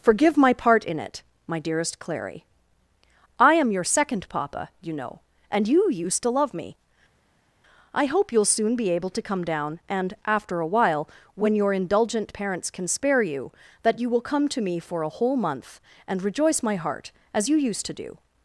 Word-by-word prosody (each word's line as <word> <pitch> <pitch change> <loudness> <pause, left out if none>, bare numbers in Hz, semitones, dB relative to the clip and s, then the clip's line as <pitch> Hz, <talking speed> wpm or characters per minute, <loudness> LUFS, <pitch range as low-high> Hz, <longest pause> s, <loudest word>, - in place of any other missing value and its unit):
Forgive 295 +8 +5
my 270 -3 +7
part 230 -2 +4
in 165 -3 -5
it, - - -10 0.2
my 165 -1 -5
dearest 165 +1 -3
Clary. - - -8 0.9
I - - +9
am 310 -8 +4
your 185 -3 -1
second 260 - +1
papa, 145 - -6
you 165 - -8
know. 150 - -10 0.3
And 205 +1 +1
you 350 - +4
used 175 - -1
to 240 - +1
love 280 +1 0
me. - - -11 1.2
I 280 - +2
hope 365 +2 0
you'll 215 -2 +4
soon 215 +3 +4
be 235 -7 -1
able 175 +2 -1
to 225 - -5
come 195 -5 -4
down, 155 -1 -4
and, 190 0 -3
after 210 -5 -1
a 165 - -2
while, 165 -6 +2 0.3
when 215 +2 +2
your 200 -1 +2
indulgent 205 +3 0
parents 195 -4 -5
can 180 -2 -8
spare 270 +7 +3
you, 145 -10 -5 0.3
that 225 0 +2
you 245 +1 -2
will 240 0 +1
come 290 +2 0
to 265 -3 -3
me 175 -4 -3
for 170 0 -6
a 155 - -3
whole 240 - -1
month, 240 - -4 0.3
and 190 -2 -4
rejoice 295 +11 +1
my 215 -3 -1
heart, 165 -5 -6 0.2
as 215 +2 +1
you 305 - +4
used 255 - 0
to - - -7
do. 445 +2 -13
210 Hz, 195 wpm, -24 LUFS, 175-245 Hz, 1.2 s, I